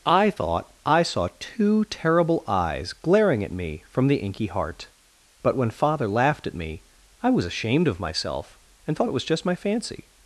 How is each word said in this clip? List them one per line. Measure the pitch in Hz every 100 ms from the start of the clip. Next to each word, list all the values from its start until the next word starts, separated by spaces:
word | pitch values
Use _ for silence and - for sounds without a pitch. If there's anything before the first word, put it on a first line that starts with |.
"I | - 180 208
thought | - 85 85 - -
I | - 156
saw | 170 - 90 -
two | - - 208 214
terrible | 214 - 160 170 165 165 -
eyes | 95 85 67 92
glaring | - 151 202 208 120
at | 95
me | 90 85 76 -
from | - 139
the | 139
inky | 101 92 107
heart. | 98 78 - - _ _ _ _ _
But | - 127
when | 117
father | - 147 156 110
laughed | 107 135 147 -
at |
me, | 76 80 80 - _ _ _
I | 247
was | 233
ashamed | 87 - 110 139 165
of | 92
myself | 85 - 92 69 - - _ _ -
and |
thought | 156 240
it | 131
was |
just | - 160
my | 175
fancy." | 180 202 214 - - - _